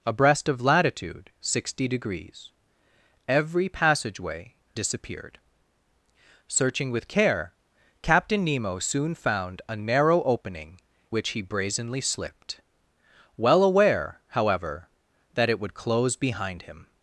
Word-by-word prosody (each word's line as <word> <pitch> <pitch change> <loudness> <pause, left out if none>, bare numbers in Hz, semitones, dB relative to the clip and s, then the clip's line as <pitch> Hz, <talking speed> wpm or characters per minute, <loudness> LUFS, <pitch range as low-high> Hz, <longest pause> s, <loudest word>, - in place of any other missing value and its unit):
Abreast 140 +7 +4
of 140 -4 0
latitude 140 +8 +2
sixty 130 - -2
degrees, 120 - -7 0.8
every 170 +5 +1
passageway 150 - -1 0.2
disappeared. - - -6 1.1
Searching 130 0 0
with 115 -1 -4
care, 205 0 +2 0.5
Captain 210 -4 +3
Nemo 115 - -2
soon 145 - -2
found 90 - -3
a 110 - -6
narrow 140 +11 +3
opening 90 -9 -4 0.3
which 110 -1 -2
he 115 - -5
brazenly 105 +6 -3
slipped, - - -5 0.7
well 185 - +6
aware, 195 +1 +4
however, - - -2 0.5
that 120 -1 +2
it 110 -3 +1
would 105 - -8
close 120 +1 0
behind 100 -9 -4
him. - - -19
125 Hz, 110 wpm, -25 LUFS, 105-150 Hz, 1.1 s, well